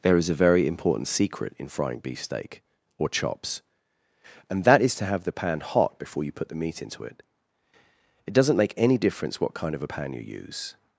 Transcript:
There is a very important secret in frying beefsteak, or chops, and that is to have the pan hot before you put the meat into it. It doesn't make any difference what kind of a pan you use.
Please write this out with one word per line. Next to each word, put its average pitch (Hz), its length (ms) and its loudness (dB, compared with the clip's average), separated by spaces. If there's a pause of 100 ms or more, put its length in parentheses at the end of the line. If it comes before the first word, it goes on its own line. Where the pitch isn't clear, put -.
There 90 160 6
is 85 120 2
a 87 40 0
very 87 340 4
important 78 400 -2
secret - 500 -4
in 67 100 -10
frying 64 320 -6
beefsteak, - 640 -10 (340)
or 78 120 -2
chops, - 520 -4 (880)
and 95 140 -2
that 120 180 8
is 123 140 2
to 104 100 -4
have 95 180 -2
the 87 80 -4
pan 82 280 -4
hot - 400 0
before - 240 -6
you 73 80 -6
put - 180 -8
the 71 60 -12
meat 82 260 -6
into - 220 -14
it. - 200 -14 (1000)
It 101 80 -10
doesn't 131 240 6
make 104 200 2
any 120 200 4
difference 95 420 -2
what - 140 -2
kind 80 220 -4
of 69 80 -6
a 73 40 -6
pan 69 260 -8
you 60 80 -10
use. - 560 -12 (220)